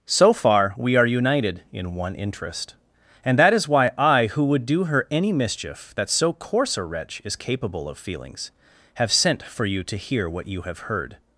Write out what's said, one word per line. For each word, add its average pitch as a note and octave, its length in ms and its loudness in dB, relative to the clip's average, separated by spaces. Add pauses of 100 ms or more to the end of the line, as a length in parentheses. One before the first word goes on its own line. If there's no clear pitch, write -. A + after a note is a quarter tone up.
So G#3 280 6
far, G2+ 420 4
we B2 200 0
are A#2+ 100 6
united A#2+ 640 0
in F2+ 220 -8
one F2+ 220 -6
interest; - 600 -8 (480)
and B2+ 140 2
that F3 160 6
is G#3 160 0
why C3+ 260 4
I, C3 320 4
who D3 180 0
would C#3 200 2
do D#3+ 200 0
her D3 260 0
any F#3 220 0
mischief G#2 640 -4
that G#2 140 -2
so E3 240 0
coarse - 460 -2
a F#2+ 40 -4
wretch D#2+ 420 -8
is G#2 100 -6
capable F2+ 520 -4
of D2 120 -10
feelings, C2 520 -10 (440)
have A2+ 180 0
sent - 300 2
for - 240 -4
you G2 160 -2
to G#2 140 -8
hear G2+ 320 -2
what E2+ 180 -8
you F#2+ 160 -8
have E2+ 160 -10 (100)
heard. E2+ 300 -6 (180)